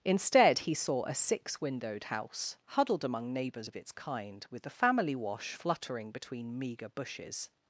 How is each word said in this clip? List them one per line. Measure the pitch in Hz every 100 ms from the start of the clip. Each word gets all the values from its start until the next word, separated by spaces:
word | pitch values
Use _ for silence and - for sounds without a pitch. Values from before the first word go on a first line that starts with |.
Instead, | 190 190 - 262 202 131
he | -
saw | 156 - 131
a | -
six | 143 - - - -
windowed | 147 127 117 104
house, | - 110 110 - - -
huddled | _ - 277 185
among | 131 117 120
neighbours | 131 131 120 107
of | 104
its | -
kind, | - - 123 104 101 -
with | 123
the | 139
family | - 247 254 170 131
wash | 104 104 -
fluttering | - 170 165 - 120 107
between | 117 - 123 117 123
meagre | 131 117 107
bushes. | - 131 - - - - _